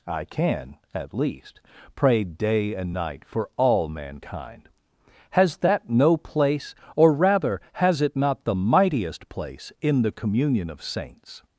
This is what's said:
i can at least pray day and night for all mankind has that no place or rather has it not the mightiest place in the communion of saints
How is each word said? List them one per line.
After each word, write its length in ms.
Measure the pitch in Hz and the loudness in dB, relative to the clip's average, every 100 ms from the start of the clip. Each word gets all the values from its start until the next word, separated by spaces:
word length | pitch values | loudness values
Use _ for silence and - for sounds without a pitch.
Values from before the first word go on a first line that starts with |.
| - | -6
i 180 | 80 | -8
can 520 | 78 - 170 85 65 - _ | -6 -4 -2 -2 -8 -20 _
at 200 | - 69 | -10 -8
least 460 | 107 143 69 - _ _ - - | -4 -4 -6 -18 _ _ -20 -20
pray 280 | - 139 117 | 0 2 2
day 520 | 95 80 107 110 104 | -2 -4 0 0 -2
and 200 | 95 92 | -4 -4
night 300 | 90 82 73 - | -4 -6 -8 -8
for 240 | 113 107 - | -6 -6 0
all 300 | 127 107 80 | 2 2 -2
mankind 840 | 78 71 71 - 87 62 58 - _ _ _ _ _ _ | -6 -10 -14 -12 -12 -12 -16 -20 _ _ _ _ _ _
has 260 | - 185 - | 2 2 2
that 320 | 175 202 - | 0 0 0
no 280 | 117 151 165 | 4 4 4
place 560 | - 151 143 147 - - - - | 0 0 0 0 -6 -20 -8 4
or 180 | 160 | 4
rather 480 | 143 185 202 147 95 - | 6 2 2 0 -4 -8
has 280 | - 180 151 | 0 0 2
it 140 | 147 135 | 0 0
not 300 | 143 135 - | -2 0 -2
the 100 | 95 | 0
mightiest 760 | 98 160 196 147 85 - - | 4 4 4 0 -4 -8 -12
place 420 | - 76 67 - - | -8 -8 -10 -18 -4
in 200 | 147 139 | 0 2
the 100 | 110 | 2
communion 580 | - 110 107 147 117 85 | -2 -2 0 0 0 -4
of 120 | 76 | -10
saints 640 | - 107 69 - - - _ | -8 -8 -10 -16 -20 -20 _